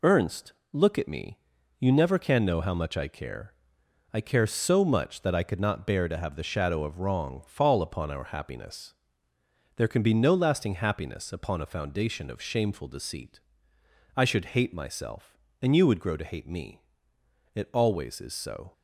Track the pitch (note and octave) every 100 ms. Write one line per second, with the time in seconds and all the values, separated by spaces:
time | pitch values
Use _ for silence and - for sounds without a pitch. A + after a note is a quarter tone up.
0 | E3 F#3+ E2 - - _ _ C#3+ G3+ -
1 | - D2+ - - _ _ _ _ B2+ C#3
2 | F3 F#3+ - B2+ G2 E2 F2 F2 E2 -
3 | C#2+ - - - G#2 _ _ _ _ _
4 | _ A2 - B2+ G#2+ - - F#3 F#3+ G#2+
5 | - - F#2 F2 F2+ F2 G2+ G2 G2+ F#2+
6 | F2 E2 E2 C#2+ E2+ G#2+ F2+ D#2+ D2+ D#2+
7 | G2 F#2 C#2+ B1+ - - D3 A#2+ E2 -
8 | D2+ C#2 B1+ D2+ - B1+ G1+ - - _
9 | _ _ _ _ _ _ _ - A2+ B2+
10 | A2 A2 C3+ F#3 E3 C3 G#2+ F2+ G#2+ -
11 | C#2+ - - F2+ - F2 D2 E2 C#2+ C#2+
12 | A2+ - B1+ A#1 - A#2 G#2+ G2 C#2 C2+
13 | - D2 B1 _ _ _ _ _ _ _
14 | _ - B2+ G#2+ F2 B2 B2 E2 C#2 -
15 | A1 - _ _ _ _ B2+ D#3 F3 F#2
16 | F2 D#2 D#2+ E2 - F2 A#1+ - _ _
17 | _ _ _ _ _ A2 G2 B2 A#2 F2
18 | B1 - A#1 - - - - _